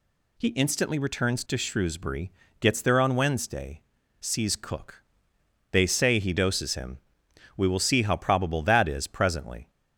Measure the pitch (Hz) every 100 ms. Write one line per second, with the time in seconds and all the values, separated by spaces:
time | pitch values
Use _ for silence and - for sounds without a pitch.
0 | _ _ _ _ 233 175 143 - 180 151
1 | 139 - 120 120 - 127 - 113 87 82
2 | - 67 92 _ _ _ 110 - 127 127
3 | 131 123 139 135 - 69 67 78 _ _
4 | _ _ - - 107 - - 78 - -
5 | _ _ _ _ _ _ _ 95 92 -
6 | 127 113 95 85 95 - 76 - 64 64
7 | _ _ _ _ - - 95 92 - 131
8 | 104 85 - 95 90 80 76 117 90 69
9 | - - 95 82 62 60 - _ _